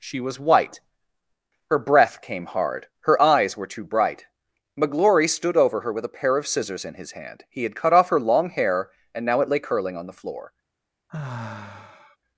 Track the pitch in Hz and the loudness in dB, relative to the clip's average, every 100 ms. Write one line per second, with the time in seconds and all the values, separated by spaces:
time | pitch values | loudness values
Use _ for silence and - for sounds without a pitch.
0 | - 135 127 131 147 135 - - _ _ | -10 -8 -8 -6 4 4 4 -10 _ _
1 | _ _ _ _ _ _ _ 147 120 143 | _ _ _ _ _ _ _ -2 4 4
2 | 117 - - 98 87 104 78 64 - _ | 4 0 -10 -10 -6 -2 -2 -4 -12 _
3 | - 151 151 143 98 - 95 - 92 110 | 0 4 6 4 2 -4 -10 -12 -4 0
4 | 95 73 - _ _ _ _ - 147 147 | 0 -2 -20 _ _ _ _ -4 -4 2
5 | 208 180 151 - 175 165 127 101 113 107 | 4 4 2 -2 0 2 2 2 -4 -6
6 | 110 - 135 135 147 143 101 92 87 78 | -8 -4 -2 -2 -2 -4 -4 -8 -10 -12
7 | 82 90 64 55 _ 135 113 - 165 175 | -16 -14 -16 -18 _ -8 -8 -2 4 4
8 | 175 160 110 127 175 156 107 92 95 _ | 4 0 2 2 2 -2 0 0 -4 _
9 | _ 117 117 123 135 147 - 117 92 90 | _ -6 0 0 0 -2 -2 -4 -4 -8
10 | 90 - 98 67 - _ _ _ _ _ | -12 -12 -12 -12 -16 _ _ _ _ _
11 | _ 160 135 120 113 107 101 101 104 - | _ -12 -10 -10 -12 -14 -16 -20 -20 -20
12 | _ _ _ | _ _ _